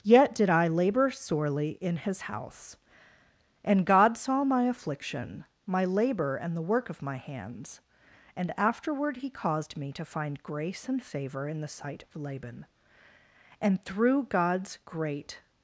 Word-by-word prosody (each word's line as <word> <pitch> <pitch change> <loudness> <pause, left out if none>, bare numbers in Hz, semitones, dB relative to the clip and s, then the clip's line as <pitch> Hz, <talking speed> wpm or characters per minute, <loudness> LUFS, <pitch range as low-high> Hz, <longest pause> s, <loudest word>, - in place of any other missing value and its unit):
Yet 245 +6 +9
did 210 -4 +3
I 170 0 +6
labor 195 +11 +3
sorely 150 - -2
in 175 -2 -2
his 190 +5 -4
house, - - -10 0.9
and 195 -3 +5
God 200 +4 +8
saw 265 +3 +1
my 255 -2 +4
affliction, 245 0 -4 0.2
my 185 -1 +1
labor, 190 - +1
and 170 0 -5
the 165 - -3
work 230 +8 +1
of 175 - -11
my 140 -2 -5
hands, 130 -4 -12 0.5
and 180 -2 -4
afterward 280 +6 0
He 275 +1 -6
caused 155 -10 -3
me 140 -2 -7
to 165 +3 -9
find 150 -3 -6
grace 160 - -6
and 260 -1 -2
favor 140 - -6
in 155 0 -6
the 150 - -6
sight 145 +1 -10
of 160 - -13
Laban. 135 -4 -10 1.0
And 200 -1 +2
through 240 +6 +2
God's 180 +1 +1
great 155 -3 -6
180 Hz, 155 wpm, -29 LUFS, 150-230 Hz, 1.0 s, Yet